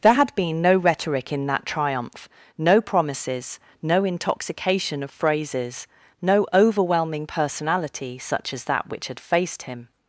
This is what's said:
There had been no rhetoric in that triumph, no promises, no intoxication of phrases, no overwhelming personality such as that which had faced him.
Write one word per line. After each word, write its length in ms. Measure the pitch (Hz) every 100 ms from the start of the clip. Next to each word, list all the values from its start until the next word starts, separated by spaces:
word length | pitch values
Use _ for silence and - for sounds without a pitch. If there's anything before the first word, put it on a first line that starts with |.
There 120 | 220
had 220 | 240 285
been 280 | - 175 160
no 160 | 180 190
rhetoric 560 | 175 160 - 139 -
in 120 | 147 139
that 180 | 139 -
triumph, 640 | 160 147 131 120 - - _ - -
no 220 | 160 208
promises, 800 | 220 185 151 135 - 127 - - _ _
no 240 | 156 180 196
intoxication 960 | 175 - - - 165 185 190 - 143
of 80 | 139
phrases, 760 | - 160 151 151 131 123 123 - _ _ _
no 260 | 175 202 -
overwhelming 760 | 185 220 202 180 170 160 151 151
personality 880 | 165 147 - 156 185 151 - 131 127
such 360 | - 135 -
as 100 | 127
that 240 | - 139 -
which 200 | - -
had 120 | 127
faced 440 | - 175 180 -
him. 260 | - 120 120 _